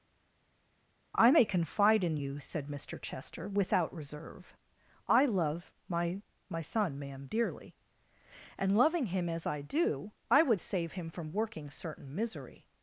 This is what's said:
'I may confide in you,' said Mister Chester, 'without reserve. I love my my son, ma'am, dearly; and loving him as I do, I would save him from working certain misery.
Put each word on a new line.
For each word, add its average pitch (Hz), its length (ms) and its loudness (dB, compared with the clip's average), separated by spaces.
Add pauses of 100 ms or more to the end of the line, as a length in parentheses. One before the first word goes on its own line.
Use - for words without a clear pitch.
(1160)
'I 233 140 8
may 277 160 8
confide 202 580 2
in 160 140 0
you,' 143 240 -4
said 139 320 -6
Mister 143 260 -6
Chester, - 520 -8
'without 196 440 0
reserve. 151 640 -10 (520)
I 247 160 6
love 175 480 0 (160)
my 175 340 -2 (260)
my 165 140 -4
son, 156 380 -2
ma'am, 139 260 -8
dearly; 185 480 -2 (800)
and 196 200 2
loving 302 300 4
him 175 220 0
as 165 160 -4
I 151 160 -2
do, 185 520 0 (180)
I 277 120 6
would 254 180 2
save 170 340 -2
him 165 160 -6
from 156 240 -6
working 170 380 -4
certain 143 440 -8
misery. 165 520 -6 (160)